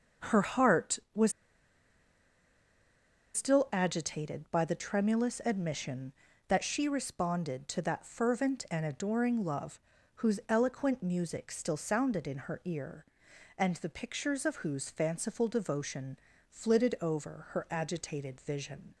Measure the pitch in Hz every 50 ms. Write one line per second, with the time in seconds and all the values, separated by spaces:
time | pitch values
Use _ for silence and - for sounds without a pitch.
0 | _ _ _ _ - - - 208 - - - 254 262 233 180 151 - - - -
1 | _ _ _ 202 220 208 - _ _ _ _ _ _ _ _ _ _ _ _ _
2 | _ _ _ _ _ _ _ _ _ _ _ _ _ _ _ _ _ _ _ _
3 | _ _ _ _ _ _ - - - - 269 277 277 - - 185 185 175 - 170
4 | 156 - - 156 151 - 147 143 151 _ - 170 165 156 175 - - - - 202
5 | 202 214 226 226 240 247 - - - 233 220 196 175 160 143 - - - 131 131
6 | 131 131 - _ - _ _ _ _ _ 190 185 - - - - 294 294 277 269
7 | - - - - 180 175 175 175 170 147 127 131 143 - - 185 160 170 156 -
8 | - - - - 233 240 247 - 269 269 269 247 - - 170 160 160 151 143 -
9 | 202 202 220 233 240 240 240 233 196 165 143 143 - 147 - - _ _ _ _
10 | _ _ _ - - 220 208 202 - - 220 226 247 254 254 - - 277 254 254
11 | - 180 175 180 175 160 - - - - - - - - 156 151 - - 208 226
12 | 269 269 220 170 135 147 139 139 - - 156 - _ 180 165 147 131 151 - 156
13 | - _ _ _ _ - - - - - - - 190 185 170 - - 165 - -
14 | - - - - - 294 285 262 - 320 - - - 160 143 139 - - - -
15 | 160 160 165 - - 220 - - 233 220 - 240 185 - 139 147 139 - - 147
16 | 131 135 135 - _ - - - _ _ - - - 226 226 226 247 247 214 -
17 | 175 165 156 151 - 165 156 156 - - - 185 - - 170 165 160 151 180 160
18 | - - 160 143 139 135 127 - - - 147 143 139 - 139 139 - - - -